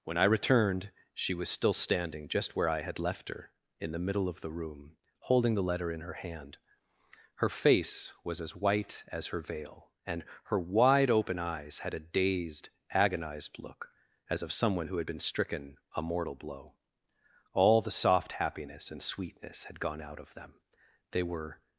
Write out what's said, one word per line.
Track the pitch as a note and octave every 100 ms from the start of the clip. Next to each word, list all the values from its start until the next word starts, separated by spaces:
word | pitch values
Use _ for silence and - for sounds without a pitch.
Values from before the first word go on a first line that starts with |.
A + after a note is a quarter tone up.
"When | - E2+
I |
returned | G2 A2 - B2+ G#2 F#2 G2+ _ _
she | - -
was | F2 F2+
still | - A2
standing | F#2+ - F#2 E2+ D#2 D2
just | G2+ -
where | - E2+
I | D#2+
had | D#2+ E2+
left | E2+ - -
her | - - _ _ _
in | E2
the | E2
middle | F2+ G2 F#2
of | E2+
the | E2
room, | E2 D#2+ D2 C#2+ _ _ _
holding | - B2+ A#2
the | G#2+
letter | F2+ F2 F2
in | E2
her | E2
hand. | E2 F2+ D#2+ C#2+ - _ _ _ _ _ - _
Her | - -
face | - D3+ A2 E2 - - -
was | F2 E2+
as | E2
white | F2+ G2+ G#2 G2+ - -
as | E2 -
her | F2
veil, | D#2 D#2+ D2 - - _
and | - E2+ - -
her | - G2+
wide | F2 G2+ B2+ C#3 C3+
open | A2 G#2 F2+
eyes | E2+ D#2+ D2 -
had | F#2
a | E2
dazed, | D#2+ F#2+ F#2+ F#2 E2+ D2 - _ _
agonized | F#2+ G2+ F2 D#2 D2 - -
look | E2 - - _ _ _ -
as | E2+
of | E2
someone | - A#2 F#2 D#2
who | F2+
had | D#2+
been | D#2
stricken | - - G2+ D#2+ C#2+ C#2 _ -
a |
mortal | E2 E2+ D#2+ C#2
blow. | D2+ C#2 C#2+ _ _ _ _ _ _ _ _
All | G2 G2 A2+
the | G#2+
soft | - G2+ F#2 -
happiness | - D#2+ - C#2+ D2 -
and | D2+
sweetness | - - F2 - - -
had | - -
gone | E2 D2+
out | D2 D2+
of | - -
them. | - _ _ _ _ _ _
They | F#2
were | F2+ E2+ D#2 - _